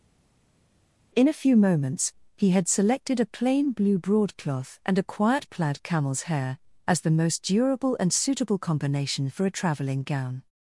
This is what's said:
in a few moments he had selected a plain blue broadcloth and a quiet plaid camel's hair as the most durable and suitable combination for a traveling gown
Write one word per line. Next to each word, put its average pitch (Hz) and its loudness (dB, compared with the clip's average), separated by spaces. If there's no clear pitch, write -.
in 254 6
a 311 0
few 262 4
moments 175 2
he 202 2
had 180 2
selected 240 0
a 233 0
plain 277 0
blue 202 2
broadcloth 180 -2
and 185 0
a 190 0
quiet 233 -2
plaid 143 -4
camel's 139 -2
hair 135 -4
as 180 0
the 160 0
most 160 0
durable 254 0
and 175 0
suitable 233 -2
combination 143 -2
for 190 -4
a 190 0
traveling 139 -4
gown 131 -6